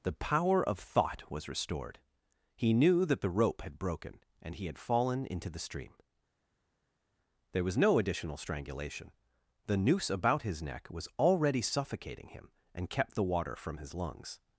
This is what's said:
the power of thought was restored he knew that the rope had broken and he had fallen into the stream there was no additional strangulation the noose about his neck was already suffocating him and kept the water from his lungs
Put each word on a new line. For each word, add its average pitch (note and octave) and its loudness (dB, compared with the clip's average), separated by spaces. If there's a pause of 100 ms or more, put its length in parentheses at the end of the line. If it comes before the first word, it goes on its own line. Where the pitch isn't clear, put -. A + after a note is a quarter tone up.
the F#2 0
power F3 2
of G2 0
thought - 0
was D2+ -6
restored C#2 -6 (580)
he A2+ 4
knew E3+ 6
that D3 2
the G2 0
rope F#2+ 2
had D2 -10
broken F2 -4 (220)
and E2 -8
he G2 -8
had D2 -6
fallen B2+ 0
into F#2 -6
the E2 -8
stream - -10 (1600)
there F2+ 0
was F#2 0
no F3 6
additional F2 -2
strangulation C#2+ -8 (560)
the G2+ 2
noose C3 2
about G#2 2
his D#2+ -4
neck C2+ -8
was E2 -10 (100)
already D3 4
suffocating - -6
him - -18 (240)
and F2+ -4
kept - -2
the G#2 2
water E2 0
from D2 -8
his D2 -12
lungs - -8 (200)